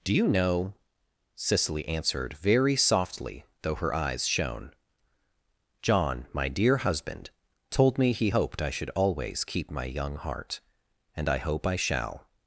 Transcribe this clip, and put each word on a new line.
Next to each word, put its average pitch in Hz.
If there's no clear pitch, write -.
"Do 98
you 202
know," 92
Cicely 78
answered 76
very 123
softly, -
though 78
her 71
eyes 69
shone, 60
"John, 73
my 69
dear 107
husband, -
told 135
me 127
he 107
hoped 98
I 73
should -
always 71
keep -
my 67
young 71
heart, -
and 76
I 69
hope 76
I 92
shall. 58